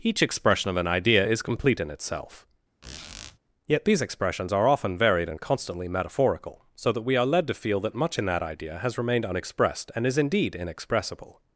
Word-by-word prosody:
Each 225 Hz, -7 st, +2 dB
expression 100 Hz, -, +3 dB
of 90 Hz, -, -4 dB
an 90 Hz, -1 st, 0 dB
idea 95 Hz, +4 st, +5 dB
is 115 Hz, 0 st, +1 dB
complete 120 Hz, +1 st, +1 dB
in 75 Hz, -, -4 dB
itself; 75 Hz, -, -8 dB, 1.2 s
yet 150 Hz, 0 st, +2 dB
these 210 Hz, -2 st, +4 dB
expressions 90 Hz, 0 st, -3 dB
are 100 Hz, -, +3 dB
often 100 Hz, -11 st, +2 dB
varied 85 Hz, -7 st, +4 dB
and 80 Hz, -1 st, -9 dB
constantly 90 Hz, +1 st, -3 dB
metaphorical, 90 Hz, -1 st, -2 dB
so -, -, 0 dB
that 115 Hz, -, -3 dB
we 130 Hz, +1 st, +2 dB
are 120 Hz, -, +4 dB
led 170 Hz, +6 st, +2 dB
to -, -, -2 dB
feel 105 Hz, -4 st, -2 dB
that 110 Hz, -, -3 dB
much 165 Hz, +1 st, -2 dB
in -, -, -1 dB
that 90 Hz, -1 st, 0 dB
idea 80 Hz, +1 st, -9 dB
has 125 Hz, -2 st, -3 dB
remained 120 Hz, -1 st, 0 dB
unexpressed 90 Hz, -2 st, -2 dB
and 115 Hz, +2 st, 0 dB
is 130 Hz, -, -1 dB
indeed 155 Hz, -, +1 dB
inexpressible. 85 Hz, -2 st, -5 dB
110 Hz, 190 wpm, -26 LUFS, 90-130 Hz, 1.2 s, idea